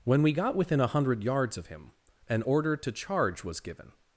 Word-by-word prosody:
When 130 +4 +4
we 155 0 +5
got 175 +4 0
within 170 -7 +2
a 125 - +4
hundred 130 -5 +1
yards 130 -4 0
of 85 - -13
him, 80 -2 -17 0.3
an 110 0 0
order 150 +5 +2
to 140 -3 -6
charge 110 - -1
was - - -6
given. - - -14
130 Hz, 215 wpm, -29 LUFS, 115-150 Hz, 0.3 s, we